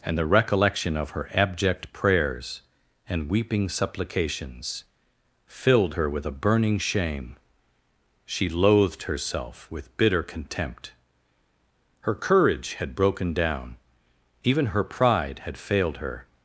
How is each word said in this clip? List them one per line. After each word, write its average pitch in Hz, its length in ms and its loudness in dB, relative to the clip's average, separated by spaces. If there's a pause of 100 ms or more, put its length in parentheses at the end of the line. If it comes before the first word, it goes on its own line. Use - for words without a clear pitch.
And 87 140 -2
the 80 80 0
recollection 95 720 2
of 76 140 -6
her - 220 -8
abject 95 600 0
prayers 73 680 -2 (460)
and 80 220 -4
weeping 104 400 0
supplications 82 1120 -6 (640)
filled 101 500 2
her 78 140 0
with 73 200 -4
a 73 40 -4
burning 107 460 2
shame. 76 600 -4 (880)
She - 260 -4
loathed 95 540 4
herself - 680 -6
with - 260 -10
bitter 95 240 4
contempt. - 720 -8 (1080)
Her 113 140 -2
courage 110 600 2
had 69 220 -6
broken 95 360 2
down; 73 460 -2 (680)
even 135 220 2
her 98 180 0
pride 87 600 0
had 71 120 -8
failed 90 420 0
her. 64 280 -8 (180)